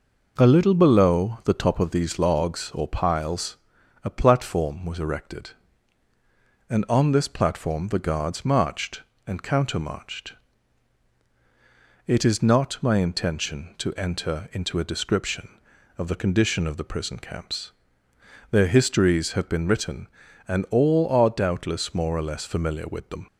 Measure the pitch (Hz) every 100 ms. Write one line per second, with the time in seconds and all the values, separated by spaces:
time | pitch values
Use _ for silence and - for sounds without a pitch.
0 | _ _ _ - 123 156 196 180 170 107
1 | 92 87 98 113 - 95 90 87 87 90
2 | 82 - 85 78 87 85 - - 73 -
3 | 90 80 78 87 - - _ _ _ _
4 | 113 - 127 123 - 87 76 76 90 85
5 | 78 73 _ - - - _ _ _ _
6 | _ _ _ _ _ _ _ 107 104 117
7 | 147 139 - - 85 - 82 78 95 95
8 | 87 78 78 85 127 139 76 - - -
9 | _ _ - 92 - 139 135 - 76 69
10 | - - - - _ _ _ _ _ _
11 | _ _ _ _ _ _ _ _ _ _
12 | - 120 120 107 113 120 143 - 127 107
13 | 87 87 90 78 - 73 85 - 95 -
14 | 92 85 - 80 98 98 87 87 80 -
15 | - 98 - - - _ _ _ _ -
16 | 87 90 98 92 110 - 82 76 76 -
17 | - 62 - - - - - _ _ _
18 | _ _ _ - - 110 92 123 127 -
19 | 92 85 80 - - 85 82 110 - 67
20 | - _ - - - 92 - 113 147 160
21 | 165 127 113 113 95 87 - 85 - 87
22 | 82 82 78 76 - 85 82 78 82 82
23 | - - -